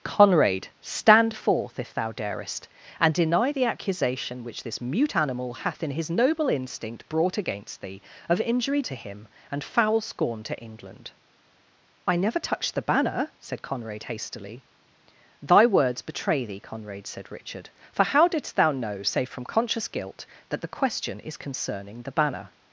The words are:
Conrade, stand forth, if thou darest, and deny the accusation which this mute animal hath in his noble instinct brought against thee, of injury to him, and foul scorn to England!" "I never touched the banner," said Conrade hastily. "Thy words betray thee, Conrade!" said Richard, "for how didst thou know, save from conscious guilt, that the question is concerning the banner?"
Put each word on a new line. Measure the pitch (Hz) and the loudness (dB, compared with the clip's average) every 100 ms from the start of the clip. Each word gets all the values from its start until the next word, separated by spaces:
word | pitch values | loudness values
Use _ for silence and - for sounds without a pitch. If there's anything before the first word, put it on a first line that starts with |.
Conrade, | - - 202 175 110 95 - _ | -6 6 8 8 4 2 -6 _
stand | - - - 220 226 | -10 2 8 8 6
forth, | 220 - 147 107 - | 0 0 0 0 -6
if | 120 | -6
thou | - 113 | -4 -4
darest, | 113 104 98 98 - - - - - | -4 -4 -4 -6 -10 -12 -20 -20 0
and | 160 | 2
deny | 156 160 170 254 | 4 2 2 2
the | 285 | 0
accusation | 247 139 - 180 127 131 - 127 | -2 0 -4 0 0 -2 -6 -8
which | 117 104 | -8 -8
this | 117 - | -8 -6
mute | 123 170 294 | -2 0 2
animal | 196 147 123 127 | 2 0 -2 -6
hath | 120 180 - | -4 -6 -4
in | 151 | -4
his | 139 156 | -2 -2
noble | 175 262 320 294 | 2 2 2 0
instinct | 143 127 - 113 117 - | 0 -4 -8 -10 -10 -4
brought | 156 180 - | 0 2 0
against | - 101 - - | -4 -6 -10 -12
thee, | 98 95 - - - | -10 -12 -16 -20 -2
of | 180 | 0
injury | 220 247 247 285 | 2 0 0 -2
to | - | -2
him, | 127 104 101 113 - - | -8 -10 -12 -16 -20 -8
and | 143 | -6
foul | - - 220 220 | 0 2 2 2
scorn | - - 135 110 | -2 -2 -2 -2
to | 110 - | -6 -8
England!" | 113 110 95 110 110 _ _ _ _ _ _ _ _ _ | -8 -14 -14 -16 -20 _ _ _ _ _ _ _ _ _
"I | - 175 | 0 2
never | 196 330 | 2 0
touched | - - - | -4 -4 -2
the | - | -4
banner," | - 208 277 170 302 _ | 0 0 0 -2 -4 _
said | - 117 | -10 -10
Conrade | - 131 113 107 | -6 -6 -6 -8
hastily. | - 110 - 110 101 123 _ _ _ _ _ _ _ _ | -6 -8 -8 -10 -12 -14 _ _ _ _ _ _ _ _
"Thy | 143 180 | 6 8
words | 233 190 131 127 | 8 6 4 0
betray | - - - 147 | -8 -6 0 0
thee, | 110 98 | -2 -8
Conrade!" | - 113 104 101 101 | -8 -10 -8 -10 -10
said | - - | -12 -10
Richard, | 107 - 98 87 _ - | -12 -10 -12 -12 _ -8
"for | - | 0
how | 190 285 339 | 4 6 4
didst | 320 - - | 2 -2 2
thou | 160 | 4
know, | 139 110 101 | 2 -4 -4
save | 101 151 127 | -2 -2 -2
from | - | -6
conscious | 123 - 233 233 - | -2 0 0 -4 -4
guilt, | 117 95 - - - _ | -6 -8 -12 -18 -20 _
that | - | -6
the | - | -6
question | - 254 - - 104 | -2 -2 -2 -6 -6
is | 123 - | -10 -8
concerning | 143 131 - 101 101 117 | -8 -6 -6 -6 -8 -10
the | 127 | -4
banner?" | 147 151 98 98 _ _ | 0 0 0 -10 _ _